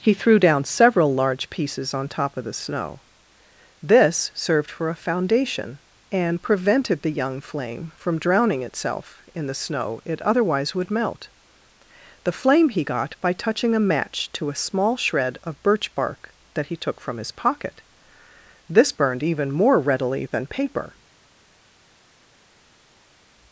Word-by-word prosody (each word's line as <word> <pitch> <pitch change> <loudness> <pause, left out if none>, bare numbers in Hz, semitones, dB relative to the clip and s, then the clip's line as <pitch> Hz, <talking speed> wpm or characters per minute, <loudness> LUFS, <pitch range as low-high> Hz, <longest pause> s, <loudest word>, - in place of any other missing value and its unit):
He 215 -2 +4
threw 215 +2 +6
down 155 -7 +5
several 175 - +5
large 130 0 -1
pieces 145 -4 -4
on 135 +1 -4
top 140 -1 -3
of 130 - -6
the 115 -3 -8
snow. - - -6 0.8
This 155 +3 +5
served 150 -3 0
for 160 -1 -4
a 165 - -4
foundation 180 - -1 0.3
and 175 -3 -1
prevented 205 - +1
the 160 - 0
young 130 -3 -4
flame 140 +3 -9
from 175 -2 -3
drowning 180 - +2
itself 120 - -6 0.2
in 160 -4 -5
the 135 - -5
snow 135 -5 -4
it 160 -2 -5
otherwise 185 - +1
would 180 -1 -3
melt. 225 +2 -3 0.9
The - - 0
flame 300 +4 +5
he 190 - -1
got 135 0 -4
by 180 -1 +1
touching 225 +3 -1
a - - +2
match 185 -10 0
to 150 - -4
a 145 - -6
small 200 +9 0
shred 130 - 0
of 165 -5 -10
birch 210 +1 +2
bark - - -5 0.2
that - - -3
he - - -7
took - - -6
from - - -7
his - - -7
pocket. - - -3 0.9
This - - +6
burned 135 -2 0
even 150 -4 -1
more 200 - +5
readily 135 -2 -1
than 130 - -4
paper. 275 - -5
165 Hz, 150 wpm, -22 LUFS, 140-205 Hz, 0.9 s, threw